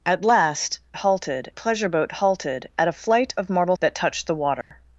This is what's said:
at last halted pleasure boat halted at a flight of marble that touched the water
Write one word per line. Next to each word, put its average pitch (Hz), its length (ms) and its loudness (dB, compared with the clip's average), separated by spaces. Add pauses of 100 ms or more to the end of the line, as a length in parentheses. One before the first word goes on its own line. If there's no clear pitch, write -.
at 180 220 0
last 180 540 2 (160)
halted 160 560 -2
pleasure 220 380 -2
boat 156 240 0
halted 156 640 -2
at 165 100 2
a 170 60 0
flight 233 420 0
of 190 140 -4
marble 180 320 2
that - 160 0
touched - 320 -4
the 165 80 -2
water 143 440 -4 (180)